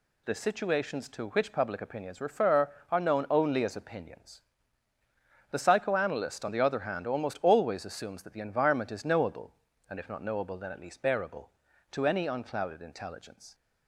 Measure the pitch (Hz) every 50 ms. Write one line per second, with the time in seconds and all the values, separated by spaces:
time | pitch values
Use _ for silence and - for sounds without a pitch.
0 | _ _ _ _ _ - 107 - - 214 - - 214 185 160 147 143 - - 139
1 | 120 - - - 117 104 - 120 - - - 151 127 107 101 - 104 - - 110
2 | 95 92 90 - 135 143 - - 220 190 156 143 143 143 - - - _ 175 180
3 | 180 165 147 139 139 - 147 151 156 151 135 131 120 101 - 104 - - 117 98
4 | 82 78 - - _ - - - _ _ _ _ _ _ _ _ _ _ _ _
5 | _ _ _ _ _ _ _ _ _ _ - 139 - 180 180 208 - 208 196 190
6 | 196 202 160 113 98 73 - - - 107 107 117 127 139 127 113 98 104 98 87
7 | 90 120 131 143 156 143 - - - 170 208 233 170 120 98 90 - 98 - -
8 | 117 104 95 92 - - - 107 104 104 98 120 135 151 147 127 107 - 113 98
9 | - 151 165 165 135 101 85 - - - _ _ _ _ _ _ _ _ 95 92
10 | - - 104 69 90 107 110 104 98 92 95 92 98 95 92 - 87 87 - _
11 | - 135 131 110 92 78 - 76 - _ _ _ _ _ _ _ _ _ - 143
12 | 135 147 180 190 175 151 127 123 113 - - 107 95 90 80 80 87 80 76 -
13 | 101 87 85 - - - - _ - - - _ _ _ _ _ _